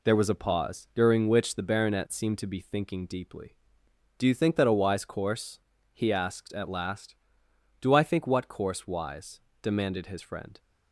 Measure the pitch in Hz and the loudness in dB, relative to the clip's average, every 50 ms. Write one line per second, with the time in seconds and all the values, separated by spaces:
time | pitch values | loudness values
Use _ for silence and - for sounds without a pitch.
0 | _ 113 110 107 104 104 104 - - 101 87 85 71 - 95 - - _ _ 117 | _ 4 4 4 4 2 0 -2 -2 -2 0 0 -2 -4 -8 -12 -16 _ _ 4
1 | 117 117 113 113 110 107 113 117 113 - - - 98 87 107 110 110 107 104 98 | 6 6 6 4 4 4 4 4 4 2 -6 -6 -2 0 2 2 2 2 0 -2
2 | - - - - 113 110 107 - - 101 98 90 - _ - 104 101 - 98 92 | -4 -6 -6 -4 -2 -2 -2 -4 -4 -6 -6 -8 -8 _ -6 -6 -4 -4 -6 -8
3 | 90 - - 92 90 _ - 76 73 - _ _ _ _ _ _ _ _ _ _ | -6 -6 -8 -10 -8 _ -14 -16 -16 -18 _ _ _ _ _ _ _ _ _ _
4 | _ _ _ _ 120 131 123 - 160 165 165 - 143 117 110 101 98 98 101 98 | _ _ _ _ 2 2 2 4 0 2 4 4 4 4 4 4 4 2 2 0
5 | - - - 104 98 101 110 - - - - _ _ _ _ _ _ _ _ _ | -2 -8 -6 -4 -2 -2 -4 -4 -6 -14 -16 _ _ _ _ _ _ _ _ _
6 | 120 110 101 92 90 92 - - _ - - 101 98 90 92 90 87 92 101 - | 0 0 2 0 0 -4 -6 -10 _ -12 -10 -8 -8 -6 -6 -6 -6 -6 -8 -8
7 | - - _ _ _ _ _ _ _ _ _ _ _ _ _ _ - 127 139 147 | -12 -20 _ _ _ _ _ _ _ _ _ _ _ _ _ _ 2 4 4 4
8 | 156 - 170 165 - 127 131 127 - _ - - 101 95 92 - - - 90 85 | 4 4 -2 -2 0 0 -2 -2 -2 _ -8 -4 -4 -4 -4 -6 -8 -6 -6 -6
9 | 80 73 71 78 - - - _ _ _ _ _ - 110 104 104 98 98 92 92 | -6 -8 -10 -14 -16 -18 -20 _ _ _ _ _ -4 -2 0 0 0 -2 -4 -6
10 | 82 92 95 82 - _ - 82 - - - - _ _ _ _ _ _ | -8 -8 -12 -12 -12 _ -12 -12 -12 -14 -20 -20 _ _ _ _ _ _